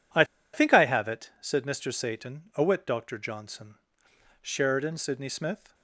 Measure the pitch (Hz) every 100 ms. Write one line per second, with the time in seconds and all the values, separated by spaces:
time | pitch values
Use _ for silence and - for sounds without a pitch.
0 | _ 170 156 _ _ - 302 226 139 127
1 | 104 113 - _ - 147 131 131 135 -
2 | 123 110 127 143 170 - 160 185 - 117
3 | - 110 110 107 107 - 107 107 _ _
4 | _ _ _ _ - - 135 135 151 160
5 | - 131 135 - 160 208 - _